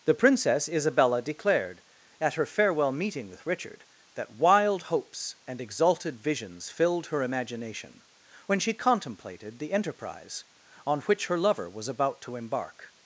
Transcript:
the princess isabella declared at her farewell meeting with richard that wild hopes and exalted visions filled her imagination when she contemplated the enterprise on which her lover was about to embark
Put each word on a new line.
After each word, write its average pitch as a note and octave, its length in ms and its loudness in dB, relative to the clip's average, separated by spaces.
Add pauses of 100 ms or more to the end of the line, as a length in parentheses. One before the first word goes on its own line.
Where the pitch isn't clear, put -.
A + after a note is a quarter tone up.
the D3+ 100 4
princess D#3 520 4
isabella C#3 540 4
declared A#2+ 640 0 (360)
at D3+ 140 0
her D3+ 140 0
farewell D#3 440 2
meeting D3 380 -6
with - 160 -18
richard - 400 -6 (300)
that A2+ 180 -8
wild F#3+ 500 4
hopes - 520 -4 (120)
and B2+ 140 -8
exalted D#3 580 2
visions G#2+ 500 -6
filled E3+ 380 0
her D3 140 -2
imagination A#2+ 800 -6 (460)
when G3 120 0
she F3+ 140 -2
contemplated A2+ 840 -2
the D3+ 120 -6
enterprise G2+ 720 -6 (440)
on C#3+ 140 0
which - 260 0
her F3 100 0
lover E3+ 320 0
was G#2 180 -10
about C3 360 -2
to B2 120 -10
embark A2+ 580 -8 (120)